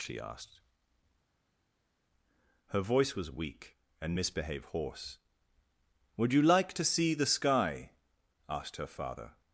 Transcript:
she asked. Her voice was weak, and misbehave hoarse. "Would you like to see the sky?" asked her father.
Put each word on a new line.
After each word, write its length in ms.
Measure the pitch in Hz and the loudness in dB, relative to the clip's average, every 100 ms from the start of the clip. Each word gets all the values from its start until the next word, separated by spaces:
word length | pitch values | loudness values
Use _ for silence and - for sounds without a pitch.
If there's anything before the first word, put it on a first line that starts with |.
she 180 | - 57 | -8 -8
asked. 400 | 53 57 - - _ _ _ _ _ _ _ _ _ _ _ _ _ _ _ _ _ _ _ _ _ | -10 -12 -16 -20 _ _ _ _ _ _ _ _ _ _ _ _ _ _ _ _ _ _ _ _ _
Her 120 | 101 | -2
voice 340 | 95 127 135 | 4 4 4
was 160 | 104 80 | 0 -6
weak, 460 | 67 80 - - _ _ _ | -6 -6 -8 -20 _ _ _
and 160 | 80 | -4
misbehave 500 | 87 90 - 78 71 | -2 -2 -4 -6 -8
hoarse. 540 | - 85 71 - - - _ _ _ _ _ _ _ _ _ - | -6 -6 -6 -8 -16 -18 _ _ _ _ _ _ _ _ _ -2
"Would 160 | 120 | 4
you 80 | 139 | 6
like 320 | 151 180 185 | 8 6 4
to 120 | - | -2
see 280 | 160 - 165 | -2 2 2
the 140 | 147 139 | 2 0
sky?" 640 | - 139 131 87 69 64 _ _ _ _ _ - | 2 2 2 2 -4 -12 _ _ _ _ _ -8
asked 300 | 73 - - | -6 -6 -10
her 100 | 71 | -10
father. 460 | - 67 60 57 _ _ | -6 -8 -8 -14 _ _